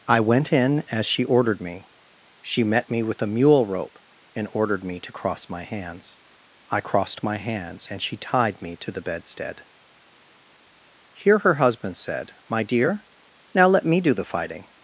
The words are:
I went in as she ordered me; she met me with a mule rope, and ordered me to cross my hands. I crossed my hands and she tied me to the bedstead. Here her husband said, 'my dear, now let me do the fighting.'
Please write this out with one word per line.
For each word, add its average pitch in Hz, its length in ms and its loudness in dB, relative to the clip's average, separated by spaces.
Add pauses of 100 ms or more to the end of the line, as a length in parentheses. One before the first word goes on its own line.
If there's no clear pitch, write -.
I 117 120 4
went 117 320 4
in 143 380 2
as 110 160 -2
she - 180 0
ordered 120 380 2
me; 90 300 -10 (500)
she - 240 -2
met 110 260 0
me 117 140 -2
with 110 180 -4
a 110 60 -2
mule 127 380 4
rope, 92 340 -8 (340)
and 107 200 -6
ordered 104 280 0
me 90 160 -8
to - 140 -14
cross - 380 -6
my 87 140 -10
hands. 90 520 -12 (540)
I 101 120 -2
crossed - 420 -2
my 107 140 -4
hands 95 520 -8
and 98 120 -8
she - 160 -6
tied 113 440 -2
me 85 160 -10
to - 140 -8
the 95 100 -8
bedstead. - 640 -8 (1500)
Here 208 260 4
her 185 160 4
husband 120 400 2
said, - 400 -6 (140)
'my 110 140 0
dear, 131 420 0 (480)
now 185 160 6
let 190 160 4
me 165 160 4
do 160 120 4
the 95 120 -2
fighting.' 85 440 -8 (160)